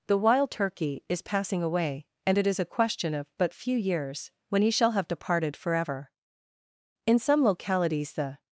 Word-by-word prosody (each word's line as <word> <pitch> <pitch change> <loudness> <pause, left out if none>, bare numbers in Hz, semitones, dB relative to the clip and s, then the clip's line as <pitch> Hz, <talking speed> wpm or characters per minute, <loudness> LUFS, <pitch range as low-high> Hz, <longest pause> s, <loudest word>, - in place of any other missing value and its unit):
The 200 - +4
wild 245 +6 +4
turkey 175 -9 -3
is 175 -1 -1
passing 195 -3 -2
away, 160 -4 -2 0.2
and 190 +1 +4
it 200 - +2
is 200 -1 +2
a 185 - +1
question 180 -5 -1
of 145 -1 -6
but 180 -3 0
few 255 0 -2
years 165 - -3 0.2
when 200 0 +2
he 220 - +5
shall 230 +1 +4
have 195 -3 -1
departed 170 -3 -1
forever. 150 -5 -3 1.0
In 230 +1 +6
some 285 +4 +3
localities 175 -7 0
the 140 -2 -5
180 Hz, 175 wpm, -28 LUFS, 155-205 Hz, 1.0 s, In